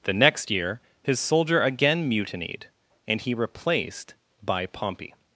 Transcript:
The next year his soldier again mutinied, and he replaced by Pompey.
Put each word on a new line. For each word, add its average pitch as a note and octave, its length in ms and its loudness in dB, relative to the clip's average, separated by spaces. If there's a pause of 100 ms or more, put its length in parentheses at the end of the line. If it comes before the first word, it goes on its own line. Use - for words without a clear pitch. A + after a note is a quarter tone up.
The G2 100 0
next C3 360 4
year F#2+ 320 -2 (220)
his C3 160 0
soldier D#3+ 420 2
again C#3+ 460 2
mutinied, G2+ 600 -4 (400)
and A2 140 -2
he B2+ 120 -2
replaced - 840 -4 (280)
by F#2+ 220 -2
Pompey. - 480 -8 (220)